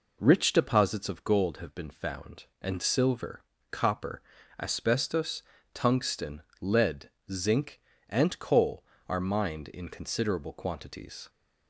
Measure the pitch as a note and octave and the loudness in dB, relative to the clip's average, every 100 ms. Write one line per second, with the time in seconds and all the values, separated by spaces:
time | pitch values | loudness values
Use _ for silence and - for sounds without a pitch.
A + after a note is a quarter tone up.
0 | _ _ A2 F#3+ - - - A2 G2+ G#2 | _ _ 6 6 6 2 6 4 4 2
1 | - F2+ - G#2 F2+ D#2 D#2 - D#2 - | -6 -6 2 2 2 -4 -10 -8 -10 -6
2 | D#2 D2 D#2+ E2 - _ G2 F#2 - - | -6 -6 -12 -18 -20 _ -6 -2 -2 2
3 | C3 B2 - - _ _ _ - A2+ G#2+ | 2 0 -6 -12 _ _ _ -2 0 0
4 | - - _ - - - - - A2+ B2+ | -8 -10 _ -20 -20 -10 -6 -2 0 0
5 | - E3 D#3 - _ _ _ - B2 B2+ | 0 -2 -2 -8 _ _ _ 0 2 2
6 | - - D2+ D2+ _ _ F#2 A2+ G2+ D2 | -2 -6 -8 -10 _ _ 0 2 2 -2
7 | - _ - F#2+ F#2 A#2 D3 - _ _ | -14 _ -10 -4 0 0 -2 -14 _ _
8 | _ A#2 E3 - - C4+ D#2+ - _ _ | _ 0 0 0 4 4 4 -4 _ _
9 | - F#2 F#2 G#2 G2 D#2 D2 - E2+ - | -4 -2 0 0 0 -4 -10 -10 -12 -10
10 | - - G#2+ F2+ D#2 - F#2 D#2+ - - | -8 -2 -2 -2 -6 -6 -6 -6 -10 -14
11 | - - - _ _ _ | -14 -16 -18 _ _ _